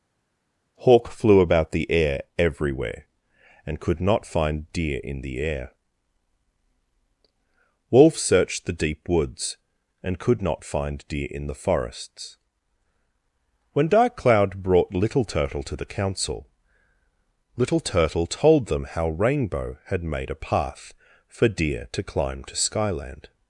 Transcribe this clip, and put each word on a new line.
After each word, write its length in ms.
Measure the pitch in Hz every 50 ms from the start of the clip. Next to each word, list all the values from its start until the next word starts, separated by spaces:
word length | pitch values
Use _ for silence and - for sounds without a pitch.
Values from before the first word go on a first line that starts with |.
| _ _ _ _ _ _ _ _ _ _ _ _ _ _ _ _
Hawk 300 | - 131 123 117 - -
flew 320 | - - - 110 101 95
about 320 | 90 82 87 82 80 -
the 180 | - 85 - -
air 320 | 80 82 78 73 69 65 - _ _ -
everywhere, 680 | 85 82 71 - 76 71 67 67 64 55 - - - _ _ _ _ _ _ _ _ _ _ _ _
and 140 | - 78 -
could 200 | - - 85 82
not 260 | 90 95 110 - -
find 460 | - - 85 78 76 76 78 76 _
Deer 280 | - 90 82 73 69 62
in 200 | - - 69 67
the 160 | 64 67 64 62
air. 320 | 73 80 76 67 64 - _ _ _ _ _ _ _ _ _ _ _ _ _ _ _ _ _ _ _ _ _ _ _ _ _ _ _ _ _ _ _ _ _ _ _ _ _ _ _ _ _ _ _ _
Wolf 280 | 110 127 151 165 - -
searched 480 | - - 104 90 82 - - - _
the 60 | -
deep 360 | 85 - 82 78 73 _ _ -
woods, 500 | 87 82 73 67 69 - - - - _ _ _ _ _ _ _ _ _
and 180 | - 92 92 -
could 220 | - - 120 110
not 220 | 101 85 - - -
find 400 | - - 76 71 73 73 71 - _
Deer 200 | 78 71 69 -
in 160 | - 71 73
the 80 | 71 69
forests. 840 | - - 98 90 71 62 60 - - - - _ - - - - _ _ _ _ _ _ _ _ _ _ _ _ _ _ _ _ _ _ _ _ _ _ _ _ _ _ _
When 160 | _ 143 151 160
Dark 280 | 202 220 240 240 -
Cloud 460 | - - 127 113 104 101 98 92 98
brought 320 | 92 92 92 87 - - 98
Little 300 | 90 101 110 - 143 110
Turtle 400 | - - 82 71 69 - 73 67
to 120 | - -
the 100 | - -
Council, 600 | - - - 98 98 92 - - - 65 53 - _ _ _ _ _ _ _ _ _ _ _ _ _ _ _ _ _ _ _ _ _ _
Little 240 | 113 123 - 165 165
Turtle 460 | - - - 90 80 78 - 87 85
told 420 | - - - - 151 160 147 120 -
them 160 | 78 71 69
how 240 | - - 85 82 82
Rainbow 680 | 80 80 101 123 143 147 123 90 - 69 64 62 64 - _
had 180 | - 98 90 87
made 260 | 80 73 67 67 -
a 60 | 71
path 580 | - - - 110 90 73 67 - - - - - _ _ _ _ _ _
for 220 | _ - - 123 117
Deer 400 | 95 - 82 73 67 57 64 -
to 120 | - - -
climb 400 | - - 90 71 67 67 67 69
to 120 | - -
Skyland. 720 | - - - - 110 107 104 90 69 69 64 67 69 - - _ _ _